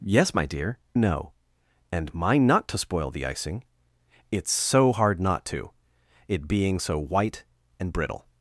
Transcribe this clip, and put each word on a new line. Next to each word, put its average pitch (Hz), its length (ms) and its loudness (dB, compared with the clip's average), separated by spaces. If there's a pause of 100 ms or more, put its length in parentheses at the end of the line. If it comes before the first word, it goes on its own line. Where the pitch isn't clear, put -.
'Yes, 113 300 2
my 78 140 0
dear. 78 320 -6 (160)
Know! 101 380 0 (580)
And 82 220 -4
mind 117 340 4
not 175 200 2
to - 100 -6
spoil 80 320 -4
the 67 160 -6
icing; 76 380 -6 (680)
it's 98 200 -4
so 131 440 4
hard 104 260 2
not 92 260 0
to, - 260 -8 (560)
it 78 200 -2
being 98 320 0
so 80 180 -2
white 95 460 -2 (340)
and 92 140 -4
brittle.' - 340 -4 (160)